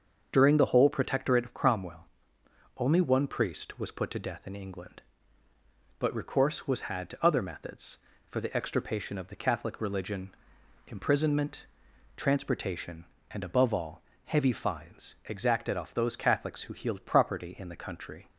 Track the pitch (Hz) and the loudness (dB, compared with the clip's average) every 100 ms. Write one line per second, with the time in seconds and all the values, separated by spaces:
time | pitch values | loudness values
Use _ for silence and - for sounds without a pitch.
0 | _ _ _ 139 139 151 135 123 139 - | _ _ _ 6 6 6 6 6 6 4
1 | - 135 - 123 123 - 135 107 90 82 | -2 -2 2 0 0 2 2 2 -4 -12
2 | - _ _ _ _ _ _ - 123 170 | -20 _ _ _ _ _ _ -2 2 4
3 | 143 131 139 - 101 80 - - 107 - | 4 4 2 0 -2 -2 -12 -8 -8 -4
4 | 107 110 98 85 - 101 98 92 - - | -4 -4 -6 -8 -10 -10 -10 -10 -14 -18
5 | _ _ _ _ _ _ _ _ _ _ | _ _ _ _ _ _ _ _ _ _
6 | 123 117 - 139 143 - - 127 - 92 | -2 -2 -2 2 2 0 -2 -4 -2 -6
7 | 90 - 170 147 92 82 - - - - | -6 2 2 2 -2 -8 -12 -12 -14 -16
8 | _ _ _ 110 107 123 - 131 - 107 | _ _ _ -4 -2 -4 0 -2 -2 -4
9 | - 101 92 - - 120 113 - 107 98 | -4 -8 -8 -2 0 0 -2 -4 -2 -2
10 | 95 98 95 - _ - - - - 104 | -2 -6 -6 -16 _ -20 -20 -20 -14 -6
11 | - 143 156 147 143 - - _ - - | 0 2 2 0 -2 -6 -18 _ -20 -20
12 | - - - 139 - - - 87 - 82 | -20 -2 0 0 0 -2 -2 -6 -8 -12
13 | 85 _ _ 110 92 117 127 101 80 - | -14 _ _ -8 0 4 4 2 -2 -10
14 | _ _ - 151 131 117 104 80 80 - | _ _ -2 2 2 2 -2 -4 -12 -12
15 | - - - 98 120 117 - 95 80 - | -12 -12 -10 -2 0 2 0 -2 -2 -2
16 | 120 - 127 107 92 - - - 120 101 | -2 0 2 2 -2 -8 -10 -6 -4 -4
17 | - 143 120 90 87 92 90 85 - 87 | 4 4 4 -2 -6 -10 -10 -8 -10 -10
18 | - 82 - | -12 -14 -18